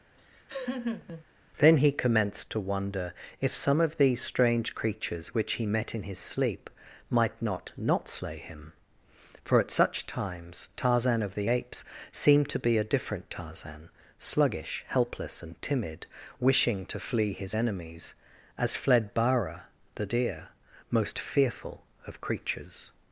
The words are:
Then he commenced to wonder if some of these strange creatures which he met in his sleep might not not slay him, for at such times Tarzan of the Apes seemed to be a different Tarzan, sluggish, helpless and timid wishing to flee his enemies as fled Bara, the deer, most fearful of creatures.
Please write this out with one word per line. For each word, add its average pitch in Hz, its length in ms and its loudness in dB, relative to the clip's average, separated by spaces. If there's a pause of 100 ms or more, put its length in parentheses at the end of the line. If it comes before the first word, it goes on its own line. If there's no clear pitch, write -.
(1600)
Then 160 200 8
he 143 140 6
commenced 110 580 0
to 110 100 -2
wonder 98 540 -2 (260)
if 131 140 0
some 147 260 2
of 160 160 0
these 131 240 4
strange 117 540 2
creatures - 600 -4
which 110 200 0
he 113 120 -2
met 107 280 -2
in 107 80 -4
his 95 160 -6
sleep - 500 -2 (400)
might 117 320 2
not 101 360 -2
not 127 320 0
slay 80 300 -6
him, 78 340 -12 (720)
for 120 160 4
at - 100 -2
such - 360 2
times 87 680 -6
Tarzan 120 480 2
of 98 140 -4
the 104 140 0
Apes - 360 -2 (280)
seemed 147 380 6
to 131 100 -4
be 117 180 2
a 107 80 2
different 107 440 -2
Tarzan, 78 600 -10 (280)
sluggish, - 680 -2
helpless - 540 0
and 82 200 -10
timid 95 440 -2 (340)
wishing 113 460 2
to - 140 -6
flee 107 320 0
his 95 240 -4
enemies 92 600 -2 (440)
as - 180 0
fled 120 380 2
Bara, 113 540 0 (280)
the 104 120 -4
deer, 101 420 -2 (400)
most 110 280 0
fearful - 680 -2 (200)
of - 140 -12
creatures. - 720 -6 (200)